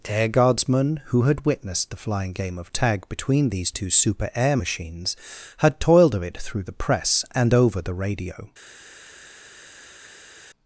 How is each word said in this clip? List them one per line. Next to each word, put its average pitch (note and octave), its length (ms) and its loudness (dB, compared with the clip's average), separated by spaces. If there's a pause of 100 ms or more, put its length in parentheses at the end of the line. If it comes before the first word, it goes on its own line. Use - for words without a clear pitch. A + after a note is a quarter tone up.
Air G#2+ 180 0
Guardsmen B2+ 760 2
who A#2+ 180 2
had D3 220 0
witnessed G2+ 440 -4
the - 80 -12
flying G2 360 -6
game F2+ 240 -6
of F2 160 -14
tag G#2+ 360 -2
between C#3 400 0
these F#2+ 220 -4
two F#2+ 180 -6
super G#2 460 0
air C3+ 220 0
machines F2 640 -6 (420)
had D#3 220 2
toiled E3 340 6
of F#2 80 -4
it F2 140 -8
through - 260 -6
the F#2+ 100 -10
press - 600 -2
and A#2+ 200 4
over A#2+ 280 4
the F#2 120 -6
radio. F#2+ 560 -6 (2250)